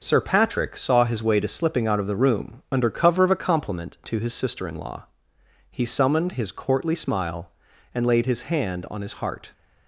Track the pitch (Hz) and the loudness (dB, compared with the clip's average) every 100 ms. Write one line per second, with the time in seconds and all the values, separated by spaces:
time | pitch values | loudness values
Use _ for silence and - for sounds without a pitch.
0 | - 143 - 196 220 - 76 - - 123 | 2 2 2 2 2 0 -4 -6 2 4
1 | 117 113 113 107 - - 165 131 110 104 | 4 0 2 2 2 0 0 0 0 0
2 | 101 101 135 110 - - _ 131 120 - | 0 0 2 0 -4 -14 _ 0 0 4
3 | 170 175 180 185 - 160 - 90 85 - | 4 6 2 2 2 0 0 -6 -6 -10
4 | - 110 117 - 127 - 87 80 - - | -4 -2 -2 -2 -4 -4 -6 -6 -8 -10
5 | - _ _ _ _ _ _ - 120 - | -14 _ _ _ _ _ _ -4 -2 2
6 | 135 156 175 127 107 - - 135 160 160 | 2 2 0 -4 -6 -6 0 0 0 -2
7 | - 104 85 85 85 _ _ _ _ 123 | -2 -2 -2 -6 -12 _ _ _ _ -2
8 | 120 120 120 120 - 165 101 90 - 104 | 2 4 2 -2 -2 -2 -2 -4 -6 -8
9 | 101 - 98 - - _ _ _ | -8 -6 -6 -6 -14 _ _ _